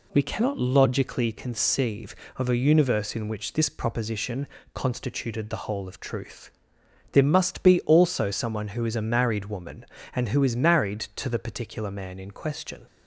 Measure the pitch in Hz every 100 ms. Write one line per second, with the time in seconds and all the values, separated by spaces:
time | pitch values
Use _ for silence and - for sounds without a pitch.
0 | _ 147 139 - 254 285 123 135 127 127
1 | 127 - 117 107 127 120 - - 123 104
2 | - - - - 123 123 135 156 131 107
3 | 104 117 107 107 - - 151 - 117 120
4 | 110 110 - 120 139 - - - 131 123
5 | 120 - 117 110 107 110 - 101 95 -
6 | - 104 98 - - _ _ _ _ _
7 | - 143 139 180 180 - 180 180 - 160
8 | 180 - 101 - 117 107 104 110 117 110
9 | 110 120 123 104 101 98 85 67 - -
10 | - - 117 139 139 117 156 170 104 104
11 | - - - 117 113 - 113 - 104 98
12 | 95 92 95 - 156 147 - 120 117 _